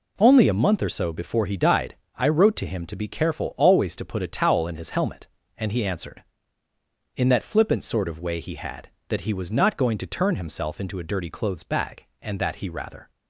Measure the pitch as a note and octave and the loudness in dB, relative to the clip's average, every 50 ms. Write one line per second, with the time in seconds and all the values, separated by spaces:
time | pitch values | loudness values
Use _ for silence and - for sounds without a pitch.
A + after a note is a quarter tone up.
0 | _ _ _ - G3 B3 C#4 C4+ F3 A2 F#2 G2 B2 F#3+ G#3+ - - F2 - - | _ _ _ 6 6 8 8 8 8 6 4 4 4 2 2 2 0 -2 0 -2
1 | F#2+ E2+ E2 E2 E2+ - - A#2 G2+ E2+ G2+ F2 - F3 D3 E2 B1+ B1 - _ | -2 -2 -2 -6 -6 -2 0 0 0 0 -2 0 2 2 2 2 -2 -4 -12 _
2 | _ _ _ - B2 C#3+ D#3 D3 F#3+ A3 G#3+ - - D#2 F2+ F2 F2 - - F#2 | _ _ _ 0 0 0 4 4 4 4 4 0 -6 -4 -4 -6 -6 -6 -6 -6
3 | G#2+ G#2+ - - D#3+ E3 - - G2 - - - C#3 F3 G3 D#3 G#2 F2 - - | -6 -8 -2 -2 -2 -2 0 -2 -4 -4 0 4 6 6 6 6 2 0 -2 -6
4 | F#2+ - - G#2+ F#2+ E2+ - - E3+ E3+ B2+ F2 E2 E2+ E2 D#2 E2 - - F3 | -8 -6 -4 -4 -4 -4 -2 0 0 2 2 2 0 -2 -4 -6 -8 -4 -2 -2
5 | E3 G#2 - - - _ _ _ _ _ _ - A2 G#2+ G2+ B2 G#2+ G2 F2+ E2 | -2 -2 -4 -10 -20 _ _ _ _ _ _ -6 -6 -2 -2 -2 -2 -2 -4 -4
6 | - - - - _ _ _ _ _ _ _ _ _ _ _ _ _ _ _ _ | -8 -10 -12 -18 _ _ _ _ _ _ _ _ _ _ _ _ _ _ _ _
7 | _ _ _ - B2+ C3 B2+ - - - - G#3+ A3 - C#3 G2+ - - - A2 | _ _ _ 0 2 4 4 2 0 2 2 2 4 4 2 0 0 -2 0 0
8 | F#2+ E2+ D#2+ D#2+ E2+ F2 E2+ E2+ - F#2 E2 C#2+ - C#2+ B1+ - - - _ _ | -2 -2 -4 -4 -4 -4 -4 -4 -6 -8 -10 -8 -8 -10 -10 -10 -16 -20 _ _
9 | _ _ A2+ G2+ - G#2 G#2 F#2 F#2 F2 G#2+ B2+ F3+ G#3+ - - C#3 A#2+ A2+ - | _ _ -4 -2 0 -2 -2 -2 -2 -2 0 2 2 2 2 0 0 0 0 -2
10 | - - - - F#3 G3+ F3 G2+ E2+ D#2+ - - D#2+ D2+ D#2 - G2+ F2+ F#2+ F#2 | -4 -8 -2 -2 0 0 0 -2 -2 -4 -4 -2 -2 -4 -4 -6 -6 -6 -4 -6
11 | E2+ E2 G2+ G2 F2+ E2 - - - G#2 F#2 E2+ - _ D#3 C3+ E2 - - - | -4 -2 -4 -4 -4 -6 -6 -4 -2 -2 -2 -4 -6 _ -4 -2 -2 -4 -8 -20
12 | _ _ _ _ - A2 G2+ F#2+ G2 E2 D#2 - G2+ F2+ D#2+ D2+ C#2+ - - - | _ _ _ _ -8 -6 -4 -2 -2 -2 -2 -4 -8 -6 -6 -8 -10 -10 -12 -18
13 | - _ _ _ _ | -20 _ _ _ _